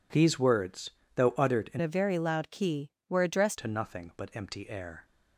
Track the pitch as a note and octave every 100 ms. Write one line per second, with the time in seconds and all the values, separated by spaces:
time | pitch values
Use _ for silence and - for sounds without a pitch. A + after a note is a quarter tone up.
0 | _ D3 D#3+ - B2+ A2 F#2 - - _
1 | _ - B2 - C3+ A#2+ G2+ - E3 F3+
2 | G3+ F3 E3 D#3+ D#3 - F#3+ D3 C#3+ _
3 | _ F#3 F3+ F#3+ G#3 - A2+ G#2+ G#2 F2+
4 | F2 - G2 A#2 F#2 G2+ G2+ G#2 F2 D#2+
5 | _ _ _